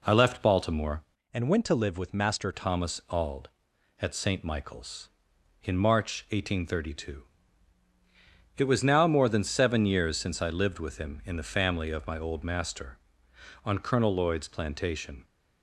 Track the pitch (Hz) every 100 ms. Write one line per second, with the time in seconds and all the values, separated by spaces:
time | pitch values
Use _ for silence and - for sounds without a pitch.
0 | - 107 123 - 110 92 - 78 76 76
1 | _ _ _ 120 120 214 - 143 104 87
2 | 90 101 104 - 101 - 95 90 85 -
3 | _ 87 78 67 - _ _ _ _ _
4 | 95 - 104 95 82 76 - 62 - -
5 | - _ _ _ _ _ - 92 107 113
6 | 98 - - 104 - 95 82 87 78 78
7 | - 71 - _ _ _ _ _ _ _
8 | _ _ - - _ - 135 127 135 147
9 | 170 147 127 107 95 - 123 117 101 95
10 | 82 78 95 82 85 82 98 - 76 -
11 | 73 71 - 82 - 104 92 85 80 78
12 | - 80 80 80 82 87 85 - 69 -
13 | _ _ _ - - - - 98 - 123
14 | 110 92 87 82 - - 80 73 90 78
15 | - 71 - _ _ _